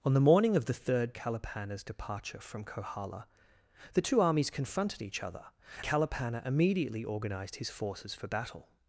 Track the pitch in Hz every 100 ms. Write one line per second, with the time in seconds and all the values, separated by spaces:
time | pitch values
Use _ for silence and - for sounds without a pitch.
0 | 139 135 139 180 226 196 117 123 - 123
1 | 120 - 120 113 - 110 101 101 - 107
2 | - 104 - 101 - 107 107 - 98 -
3 | 101 98 - _ _ _ _ _ - -
4 | - 254 175 156 139 - 135 - 202 -
5 | 101 - 92 - - _ - - - 151
6 | 156 - 120 117 127 143 180 190 127 110
7 | 110 107 107 95 95 - - - 104 95
8 | - - 101 107 117 82 - _